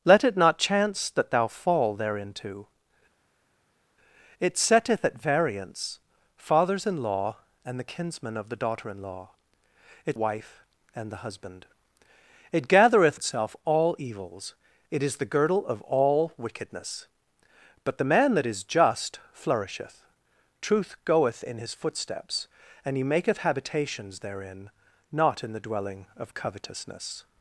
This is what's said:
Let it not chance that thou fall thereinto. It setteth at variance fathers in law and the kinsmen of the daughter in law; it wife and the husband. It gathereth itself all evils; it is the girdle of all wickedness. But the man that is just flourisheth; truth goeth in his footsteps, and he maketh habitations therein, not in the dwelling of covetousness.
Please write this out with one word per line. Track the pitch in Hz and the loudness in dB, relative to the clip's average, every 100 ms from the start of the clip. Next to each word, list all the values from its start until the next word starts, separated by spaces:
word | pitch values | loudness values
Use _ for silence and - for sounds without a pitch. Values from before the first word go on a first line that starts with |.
Let | 170 208 | 10 8
it | 262 | 8
not | 190 165 156 | 6 4 4
chance | - 202 208 196 - | 0 2 0 -4 -4
that | - - | -2 0
thou | 123 113 | 0 0
fall | - 175 170 113 | -2 0 2 0
thereinto. | 104 107 104 101 101 104 98 104 _ _ _ _ _ _ _ _ _ _ _ _ _ _ _ _ _ | 0 -4 -4 -8 -12 -12 -12 -16 _ _ _ _ _ _ _ _ _ _ _ _ _ _ _ _ _
It | 180 - | -2 0
setteth | - 226 240 220 | 4 4 4 0
at | 151 - | 0 -2
variance | 151 147 156 101 95 - - - _ _ _ | 0 2 2 -2 -10 -10 -12 -12 _ _ _
fathers | _ - 156 180 196 | _ 2 4 4 0
in | 208 170 | -2 -4
law | 113 98 101 - _ _ | -2 -2 -4 -6 _ _
and | 123 123 | -10 -10
the | |
kinsmen | 123 - 170 - 113 110 | -8 -8 -8 -6 -8 -8
of | 107 | -8
the | 117 | -4
daughter | 117 113 110 | -4 -4 -8
in | 101 | -10
law; | 98 92 92 _ _ _ _ _ - - | -10 -12 -14 _ _ _ _ _ -20 -10
it | - | -8
wife | 117 110 107 - - _ _ _ 131 | -2 -2 -2 -10 -20 _ _ _ -12
and | 110 | -10
the | 98 | -10
husband. | 113 95 95 92 - _ _ _ _ _ _ _ _ | -10 -12 -16 -18 -20 _ _ _ _ _ _ _ _
It | 165 131 | -4 6
gathereth | 190 233 226 160 | 8 8 8 6
itself | - - 120 107 - | 2 -6 -2 -4 -4
all | - 156 165 - | 0 2 2 0
evils; | 131 104 90 90 - _ _ _ _ | -8 -10 -12 -12 -16 _ _ _ _
it | 143 | -2
is | 139 - | -2 -4
the | 120 | -2
girdle | 143 156 190 190 | 0 2 2 -2
of | 110 | -8
all | - 131 139 147 160 - | -2 2 4 2 0 -6
wickedness. | 117 - 110 90 - - - _ _ _ _ _ - _ - | -10 -10 -12 -12 -12 -14 -16 _ _ _ _ _ -20 _ -8
But | - | -2
the | |
man | 135 175 277 | 2 4 4
that | 190 | 2
is | 120 98 | 0 -6
just | - 160 143 - - - - | -2 4 4 4 -8 -12 -20
flourisheth; | - - 120 98 - - - _ _ _ _ _ _ | -8 -2 -2 -2 -10 -14 -16 _ _ _ _ _ _
truth | - 214 180 - - | 0 0 0 -8 2
goeth | 165 131 - | 4 4 0
in | - 113 | -10 -10
his | 117 | -12
footsteps, | - 160 - - 101 - - - _ - - | -6 -6 -6 -8 -10 -8 -10 -10 _ -20 -10
and | 139 135 | -4 -2
he | |
maketh | 131 156 202 - | 0 2 2 0
habitations | 175 139 - 156 143 - 98 92 | 0 -2 -4 -4 -4 -8 -12 -12
therein, | 104 98 95 95 98 _ _ _ _ | -10 -10 -12 -14 -18 _ _ _ _
not | 147 156 - | 2 2 2
in | 117 | -8
the | 110 | -8
dwelling | 110 107 98 98 95 - | -4 -4 -4 -10 -16 -14
of | 95 | -12
covetousness. | - - 95 - - - - - - _ _ | -6 -8 -8 -14 -14 -14 -14 -14 -14 _ _